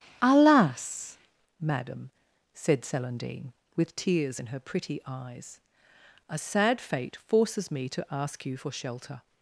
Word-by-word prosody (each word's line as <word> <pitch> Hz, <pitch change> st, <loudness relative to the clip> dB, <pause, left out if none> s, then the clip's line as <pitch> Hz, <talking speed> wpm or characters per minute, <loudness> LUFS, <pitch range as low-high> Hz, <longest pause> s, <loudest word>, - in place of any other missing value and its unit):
'Alas! 255 Hz, -, +6 dB, 0.4 s
madam,' 65 Hz, 0 st, -5 dB, 0.5 s
said -, -, +1 dB
Celandine, 125 Hz, 0 st, -7 dB, 0.2 s
with 165 Hz, 0 st, -1 dB
tears 155 Hz, -, -1 dB
in -, -, -9 dB
her 135 Hz, +3 st, -9 dB
pretty 175 Hz, 0 st, -6 dB
eyes, 130 Hz, -2 st, -12 dB, 0.7 s
'a 155 Hz, -, -6 dB
sad 220 Hz, +8 st, +2 dB
fate 130 Hz, -6 st, -6 dB
forces 220 Hz, -3 st, +1 dB
me 130 Hz, -4 st, -5 dB
to -, -, -6 dB
ask 145 Hz, 0 st, -6 dB
you 130 Hz, -1 st, -6 dB
for 145 Hz, +2 st, -8 dB
shelter. 125 Hz, -2 st, -9 dB
145 Hz, 125 wpm, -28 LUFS, 130-195 Hz, 0.7 s, Alas